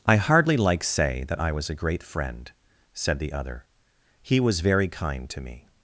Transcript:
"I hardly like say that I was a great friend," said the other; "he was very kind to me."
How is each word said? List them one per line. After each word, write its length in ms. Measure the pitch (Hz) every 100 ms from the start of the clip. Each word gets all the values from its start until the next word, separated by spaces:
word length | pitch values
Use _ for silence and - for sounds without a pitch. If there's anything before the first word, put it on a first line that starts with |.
"I 100 | -
hardly 420 | 107 104 160 160 143
like 260 | 98 87
say 420 | - - 73 64 67
that 140 | -
I 140 | 80
was 160 | 76 73
a 60 |
great 280 | 78 82 82
friend," 480 | - 80 67 58 65 _ _ _ _
said 260 | - - 71
the 140 | 76
other; 320 | 71 65 60 _ _ _ _ _ _
"he 180 | - 127
was 200 | 120 87
very 300 | 92 95 95
kind 420 | - 78 67 65
to 120 | -
me." 280 | 62 60 _ _